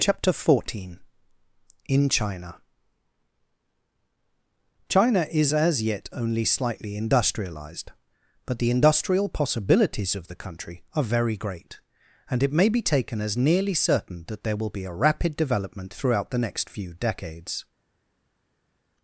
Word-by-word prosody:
CHAPTER 195 Hz, -2 st, +3 dB
fourteen 105 Hz, -, 0 dB, 0.9 s
IN 140 Hz, +1 st, +3 dB
CHINA 95 Hz, -8 st, -2 dB, 2.3 s
China 195 Hz, -4 st, +4 dB
is 155 Hz, -2 st, +3 dB
as 155 Hz, -5 st, +2 dB
yet 110 Hz, -2 st, -3 dB
only 115 Hz, -1 st, -2 dB
slightly 110 Hz, -4 st, 0 dB
industrialized, 95 Hz, -, -1 dB, 0.6 s
but 125 Hz, -, -3 dB
the 120 Hz, 0 st, +1 dB
industrial 155 Hz, +9 st, +4 dB
possibilities 105 Hz, -7 st, +1 dB
of 95 Hz, -4 st, -9 dB
the 90 Hz, 0 st, -13 dB
country 85 Hz, -1 st, -11 dB
are 125 Hz, -7 st, 0 dB
very 120 Hz, -2 st, +1 dB
great, 95 Hz, -4 st, -9 dB, 0.5 s
and 125 Hz, -, 0 dB
it 140 Hz, 0 st, +2 dB
may 170 Hz, +7 st, +5 dB
be 235 Hz, +2 st, +1 dB
taken 130 Hz, -, 0 dB
as 105 Hz, +1 st, -2 dB
nearly 180 Hz, +9 st, +2 dB
certain 95 Hz, -, +1 dB
that 110 Hz, -, -9 dB
there 110 Hz, -2 st, -2 dB
will 110 Hz, -1 st, -4 dB
be 95 Hz, -1 st, -7 dB
a 90 Hz, -, -8 dB
rapid 150 Hz, -, +1 dB
development 100 Hz, -, -3 dB
throughout 120 Hz, +5 st, -1 dB
the 125 Hz, -1 st, 0 dB
next 115 Hz, -, -2 dB
few 90 Hz, -5 st, -10 dB
decades. 85 Hz, -5 st, -5 dB
115 Hz, 130 wpm, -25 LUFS, 95-150 Hz, 2.3 s, may